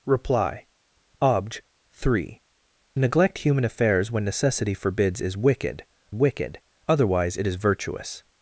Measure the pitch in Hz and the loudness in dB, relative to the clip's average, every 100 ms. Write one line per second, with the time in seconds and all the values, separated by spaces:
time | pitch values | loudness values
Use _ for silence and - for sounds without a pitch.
0 | - 131 - 123 95 - _ _ _ _ | 0 0 2 0 0 -4 _ _ _ _
1 | _ _ 135 107 104 - _ _ _ _ | _ _ 2 2 -2 -12 _ _ _ _
2 | 135 110 69 - _ _ _ _ _ 135 | 0 0 -2 -14 _ _ _ _ _ -2
3 | 131 151 190 - 151 139 117 - 113 95 | 0 4 2 2 0 2 0 0 2 2
4 | 104 113 101 - 139 - 104 95 98 101 | 0 -2 -4 0 -2 0 -4 -2 -2 0
5 | 98 92 92 98 127 131 64 - - _ | 0 0 -6 0 0 0 -4 -8 -18 _
6 | _ 107 139 - 62 - _ _ - 156 | _ -2 0 0 -8 -10 _ _ -2 2
7 | 110 90 87 - 101 92 104 98 - - | 4 2 0 -2 -4 0 0 0 -4 -10
8 | - - _ _ | -12 -16 _ _